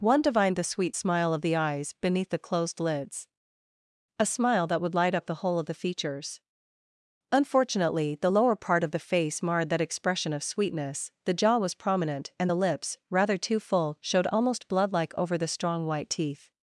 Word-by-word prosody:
One 255 +8 +5
divined 210 -10 +4
the 175 - -1
sweet 175 0 -1
smile 170 -4 +1
of 155 - -3
the 165 0 +1
eyes 150 -2 -1
beneath 185 +1 -1
the 170 - -2
closed 170 -2 -3
lids; 155 -4 -3 0.9
a 220 - +3
smile 240 -4 +2
that 165 -2 +1
would 175 0 -3
light 175 +1 +3
up 175 -2 -1
the 170 +1 -6
whole 175 -2 +1
of 160 - -3
the 165 - -5
features. 155 -5 -5 0.9
Unfortunately, 210 - +2
the 180 +4 +2
lower 220 +5 +5
part 175 -3 +1
of 165 - -1
the 170 - -2
face 160 -1 -1
marred 170 -2 0
that 165 0 +1
expression 165 0 -1
of 145 - -6
sweetness; 165 -10 -3
the 185 - +2
jaw 215 +7 +4
was 185 -6 0
prominent, 165 -9 -2
and 180 -1 +1
the 175 0 +1
lips, 175 -7 -1
rather 195 +3 +3
too 220 +4 -1
full, 165 -7 0
showed 185 -1 +2
almost 235 +2 +1
blood 195 +1 +1
like 165 -3 -1
over 180 -1 -1
the 165 - -1
strong 165 0 -2
white 155 -2 -3
teeth. 145 -4 -4
175 Hz, 195 wpm, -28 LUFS, 160-195 Hz, 0.9 s, One